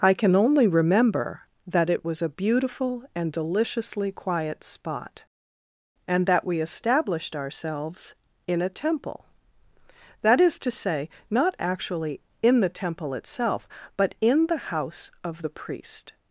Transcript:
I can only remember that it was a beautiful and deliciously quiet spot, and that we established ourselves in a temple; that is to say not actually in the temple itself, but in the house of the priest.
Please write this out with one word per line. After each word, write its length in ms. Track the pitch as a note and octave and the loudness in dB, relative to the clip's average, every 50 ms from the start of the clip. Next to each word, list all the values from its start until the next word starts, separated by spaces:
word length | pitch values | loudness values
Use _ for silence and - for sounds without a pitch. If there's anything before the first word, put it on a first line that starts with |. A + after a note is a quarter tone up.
| F#3+ | 6
I 120 | F#3+ F#3+ | 4 4
can 200 | - A3+ G3 F3+ | 4 4 4 6
only 300 | F#3+ G#3+ C4+ D4 D4 B3 | 6 6 4 4 4 4
remember 760 | G3 E3 E3 D#3+ E3 F#3 A3 B3 A#3 F3 C#3+ A#2+ - - - - _ _ _ _ | 4 4 4 4 4 4 4 4 2 2 0 -4 -4 -8 -12 -16 _ _ _ _
that 220 | F#3 - F3 E3+ D#3+ | -2 0 0 2 2
it 140 | F3 - - | 0 -2 -2
was 200 | E3 D#3+ - F3 | -6 -4 -4 -4
a 60 | D#3 | -6
beautiful 720 | C#3 - F#3+ G#3+ A#3 B3+ C4 B3+ - - C4 B3+ B3 A#3+ A#3+ - _ | -4 -4 -2 0 2 2 0 -2 -4 -4 -4 -4 -4 -6 -10 -10 _
and 180 | F3 E3+ E3 | -4 -4 -2
deliciously 800 | D3 E3+ D#3 D#3+ F3 G#3 A#3 - - A#3+ G#3+ - - G#3 G3+ G3 | -2 -4 -4 -2 0 0 -2 0 -2 -6 -6 -6 -6 -4 -4 -4
quiet 520 | G3 - - F#3+ F3 E3 D#3 D3+ D3+ _ - | -6 -6 -6 -4 -2 -2 -2 -4 -6 _ -10
spot, 640 | - - - _ E3 D3+ B2 - - _ - - _ _ _ _ _ _ _ _ _ _ _ _ _ _ _ _ | -14 -14 -10 _ -8 -8 -8 -8 -12 _ -20 -20 _ _ _ _ _ _ _ _ _ _ _ _ _ _ _ _
and 180 | - F3+ F3+ F3+ | 0 2 2 4
that 200 | F3+ F3+ F3 - | 4 4 2 2
we 160 | F3+ F3 D#3+ | 0 -2 -2
established 760 | D#3+ D#3+ - - - A3+ B3 D4+ D#4 A3+ F3 D#3+ - - - | -2 -4 -6 -4 0 2 2 2 2 0 -4 -4 -4 -8 -8
ourselves 800 | D3 C#3 C#3 - - - D#3+ D#3 D3 D3+ D#3+ F3 - - - - _ _ _ _ _ _ | -6 -6 -8 -8 -8 -8 -6 -6 -4 -6 -8 -10 -12 -20 -20 -20 _ _ _ _ _ _
in 140 | - F3+ E3+ | -2 -2 0
a 80 | F3 F#3+ | 0 -2
temple; 560 | F#3 - - D#4 D#4+ D4 - C3 - - _ _ _ _ _ _ _ - _ _ _ _ - - - - - - - _ | -4 -4 -2 -2 -2 -2 -4 -10 -10 -10 _ _ _ _ _ _ _ -20 _ _ _ _ -20 -20 -20 -20 -20 -20 -16 _
that 180 | - G#3+ A#3 C4 | 4 4 6 6
is 180 | F4+ F4 - - | 6 4 4 0
to 120 | - B3+ | -4 -4
say 380 | - - - G3 E3 C#3+ D3 - - - _ _ | -4 -2 -2 -2 -2 -2 -4 -6 -10 -20 _ _
not 260 | G#3 A#3 D4+ F#4 F4+ - | 0 2 2 2 0 -2
actually 600 | - F3+ F#3 F3+ - - F#3+ E3 D#3+ D#3 C#3+ - _ _ _ _ | -2 -2 -2 -4 -4 -6 -4 -4 -4 -4 -6 -8 _ _ _ _
in 200 | - A#3 C4 B3 | 2 4 4 4
the 80 | G3+ F3 | 4 2
temple 440 | - - G3 F3 E3 - E3+ C#3 C3+ | 0 -4 -4 -4 -4 -4 -6 -4 -4
itself, 540 | A2+ - - - - B3 G#3+ C3+ G2 - _ - - - - _ | -6 -6 -8 -6 -2 -2 0 -2 -2 -6 _ -20 -20 -20 -12 _
but 180 | - G3 - - _ | 0 0 0 0 _
in 260 | A3 A3+ C4 D#4 E4 | 2 4 4 4 4
the 220 | E4 E4+ C4 - - | 2 0 -4 -4 -4
house 400 | F3+ D#3 C#3 D3 - - - - _ _ - | -4 -4 -4 -4 -8 -12 -14 -14 _ _ -8
of 180 | F3 D#3+ E3 | -8 -2 0
the 100 | E3 D3 | 0 0
priest. 640 | _ - - - C#3+ - - - - - - - _ _ _ _ | _ -6 -8 -8 -8 -8 -8 -14 -14 -14 -16 -18 _ _ _ _